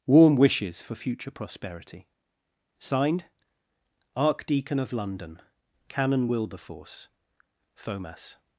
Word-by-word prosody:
Warm 155 +2 +10
wishes 115 -9 +3
for - - -10
future - - -6
prosperity. 85 -2 -12 0.7
"(Signed) 150 +6 0 0.9
ARCHDEACON 145 0 0
OF 130 -1 -5
LONDON, 95 -7 -7 0.5
CANON 135 -2 +1
WILBERFORCE. 115 -2 -6 0.7
THOMAS 95 -5 -9
130 Hz, 85 wpm, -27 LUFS, 100-140 Hz, 0.9 s, Warm